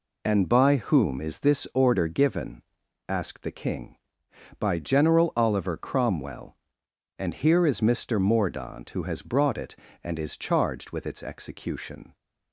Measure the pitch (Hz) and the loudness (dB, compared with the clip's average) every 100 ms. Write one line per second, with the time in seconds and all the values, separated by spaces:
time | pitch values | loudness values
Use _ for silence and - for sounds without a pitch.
0 | _ _ 107 107 85 120 139 143 - 143 | _ _ 0 2 4 4 4 2 2 2
1 | 87 65 78 - 143 147 - 131 131 95 | 4 0 -6 0 0 0 -2 2 2 2
2 | 82 85 139 90 58 60 _ _ _ _ | 0 0 0 0 -8 -12 _ _ _ _
3 | - 95 87 - 82 - 131 73 55 - | -6 -4 -4 -8 -10 -6 -6 -6 -10 -18
4 | _ _ _ - - - 107 87 73 135 | _ _ _ -20 -20 -4 -2 -2 2 4
5 | 160 165 170 - 113 101 90 80 - 135 | 6 4 4 2 2 2 -2 -6 -2 0
6 | 123 85 69 60 53 _ _ _ _ _ | 2 0 -4 -10 -14 _ _ _ _ _
7 | _ - 92 80 151 175 170 110 110 120 | _ -6 -6 0 2 4 2 2 2 0
8 | - 107 98 113 95 69 58 57 60 95 | -2 0 2 2 0 -4 -10 -12 -8 -6
9 | 87 80 - 131 147 87 65 - - - | -4 -6 -2 0 0 -2 -8 -14 -20 -12
10 | - 80 78 - - 165 90 65 - 82 | -6 -4 -4 -8 -2 0 0 -4 -8 -6
11 | 78 - - - - - - 71 - 71 | -6 -8 -10 -10 -12 -8 -6 -6 -8 -14
12 | 50 _ _ _ _ | -16 _ _ _ _